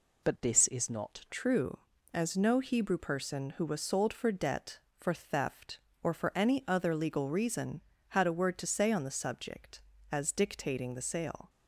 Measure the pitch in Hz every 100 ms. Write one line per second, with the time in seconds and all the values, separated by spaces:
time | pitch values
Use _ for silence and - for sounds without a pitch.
0 | _ _ - - 123 113 - 127 - 113
1 | 104 - - - 247 240 127 - _ _
2 | _ 170 165 190 208 254 262 240 208 175
3 | - 139 - 143 135 - 160 151 - 190
4 | 220 - 233 190 147 131 - - _ _
5 | - 165 - 147 127 - - - _ _
6 | 170 160 - - 220 269 - 185 175 156
7 | 160 147 139 170 233 - 131 143 - _
8 | _ 196 175 170 185 175 175 - 208 208
9 | 135 - 135 131 - - - - - -
10 | - 147 143 - 202 - 151 127 123 123
11 | - 170 160 - - _